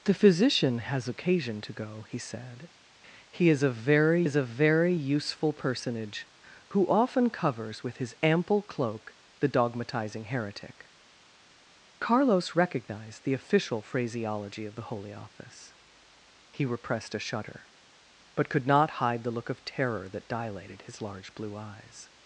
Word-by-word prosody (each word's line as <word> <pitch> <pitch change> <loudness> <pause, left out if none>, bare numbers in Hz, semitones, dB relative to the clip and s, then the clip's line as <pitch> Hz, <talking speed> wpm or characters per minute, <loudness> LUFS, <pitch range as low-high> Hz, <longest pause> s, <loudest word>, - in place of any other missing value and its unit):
"The 200 - +4
physician 185 - +6
has 130 +1 -4
occasion 125 -5 -1
to - - -10
go," 110 0 -11
he - - -7
said; 120 +6 -12 0.6
"he 175 -2 +4
is 150 -3 +4
a 135 -4 +2
very 150 +8 +5
is 150 -4 0
a 140 -5 +2
very 155 +7 +4
useful 150 0 0
personage, 120 -6 -5 0.4
who 195 -3 +3
often 240 +5 +4
covers 115 - -3
with 125 -2 -7
his 125 -3 -7
ample 175 +6 +4
cloak 110 - -5 0.3
the 145 - +3
dogmatizing 120 -3 -1
heretic." 110 -3 -8 1.1
Carlos 230 - +3
recognized 110 - -2
the 135 - 0
official 130 - +1
phraseology 110 -4 -5
of 105 0 -11
the 115 - -11
Holy 105 -3 -9
Office. - - -17 0.8
He 145 - -2
repressed 120 -3 -4
a - - -3
shudder, - - -7 0.7
but - - 0
could 145 -4 0
not 145 +2 +4
hide 120 -1 0
the 120 - -2
look 120 +2 -7
of 130 - -7
terror 115 -9 -3
that 105 +5 -11
dilated 105 -5 -8
his 120 -1 -15
large 100 -1 -10
blue 105 -1 -9
eyes. 105 0 -15
125 Hz, 145 wpm, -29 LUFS, 110-155 Hz, 1.1 s, physician